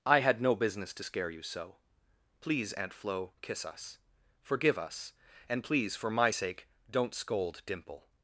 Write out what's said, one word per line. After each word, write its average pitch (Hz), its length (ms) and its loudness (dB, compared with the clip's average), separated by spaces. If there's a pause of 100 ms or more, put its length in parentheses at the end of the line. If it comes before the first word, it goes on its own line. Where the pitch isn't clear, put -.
I 143 140 8
had 127 220 4
no 123 140 6
business 101 400 0
to - 80 -10
scare 90 280 -4
you 82 120 -10
so. 87 340 -8 (640)
Please, 131 340 -2
Aunt 95 220 -6
Flo, 95 380 -4 (100)
kiss - 240 -6
us - 320 -12 (500)
forgive 135 320 4
us, - 320 -10 (380)
and 123 120 0
please, 117 360 0
for 117 120 -2
my 113 220 4
sake, 95 400 -4 (220)
don't 123 240 0
scold 92 500 -2
Dimple." 85 400 -8 (180)